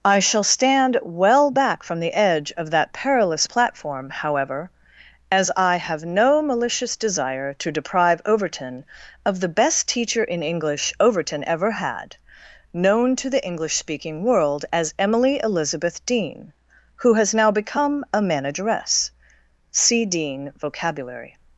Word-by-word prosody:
I 200 Hz, 0 st, +6 dB
shall 205 Hz, +2 st, +3 dB
stand 260 Hz, +3 st, +4 dB
well 225 Hz, +12 st, +4 dB
back 270 Hz, -3 st, +1 dB
from 170 Hz, -2 st, -6 dB
the 170 Hz, 0 st, -4 dB
edge 170 Hz, -8 st, +2 dB
of 165 Hz, -2 st, -7 dB
that 160 Hz, -2 st, +1 dB
perilous 215 Hz, -, +1 dB
platform, 145 Hz, -, -2 dB
however, 145 Hz, +2 st, -4 dB, 0.6 s
as 190 Hz, -1 st, +3 dB
I 185 Hz, -1 st, +3 dB
have 165 Hz, -2 st, -5 dB
no 235 Hz, -, +3 dB
malicious 245 Hz, -3 st, -1 dB
desire 140 Hz, -, -3 dB
to 160 Hz, +3 st, -6 dB
deprive 175 Hz, +2 st, +1 dB
Overton 155 Hz, -, -3 dB, 0.4 s
of 190 Hz, -2 st, -1 dB
the 185 Hz, -2 st, -2 dB
best 310 Hz, -, +2 dB
teacher 235 Hz, -2 st, 0 dB
in 175 Hz, -4 st, -4 dB
English 155 Hz, -2 st, -2 dB
Overton 160 Hz, -, +2 dB
ever 175 Hz, +9 st, -1 dB
had, 205 Hz, -, -6 dB, 0.6 s
known 215 Hz, +9 st, +2 dB
to 265 Hz, -, -4 dB
the 270 Hz, 0 st, -1 dB
English 160 Hz, -4 st, -4 dB
speaking 155 Hz, +2 st, -5 dB
world 150 Hz, -, +1 dB
as 165 Hz, -2 st, -1 dB
Emily 240 Hz, +7 st, +2 dB
Elizabeth 170 Hz, -4 st, -2 dB
Dean, 245 Hz, -1 st, -4 dB, 0.4 s
who 240 Hz, -3 st, +4 dB
has 220 Hz, -1 st, +2 dB
now 220 Hz, -1 st, +5 dB
become 285 Hz, +7 st, -2 dB
a 210 Hz, -, +2 dB
manageress 155 Hz, -, 0 dB, 0.6 s
(see 235 Hz, -1 st, +5 dB
Dean 145 Hz, -7 st, -4 dB
Vocabulary). 145 Hz, -5 st, -7 dB
180 Hz, 140 wpm, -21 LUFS, 155-230 Hz, 0.6 s, I